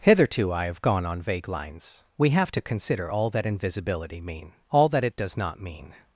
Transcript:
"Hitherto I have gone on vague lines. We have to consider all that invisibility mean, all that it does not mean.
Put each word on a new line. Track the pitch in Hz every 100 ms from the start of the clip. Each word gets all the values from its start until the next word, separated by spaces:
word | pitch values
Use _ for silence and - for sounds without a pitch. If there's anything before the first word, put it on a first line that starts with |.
"Hitherto | - 208 156 - 95
I | 87
have | 87 87
gone | 131 98
on | 87 87
vague | 85 90 87
lines. | 82 76 80 - - _ -
We | 147
have | 165 185
to | -
consider | - 110 - 110 85
all | 104 110
that | 113
invisibility | 107 101 95 101 90 85 82 85
mean, | 87 80 76 _ _
all | 143 151
that | 143
it | 120
does | - 98 -
not | 90 -
mean. | 95 76 65 - _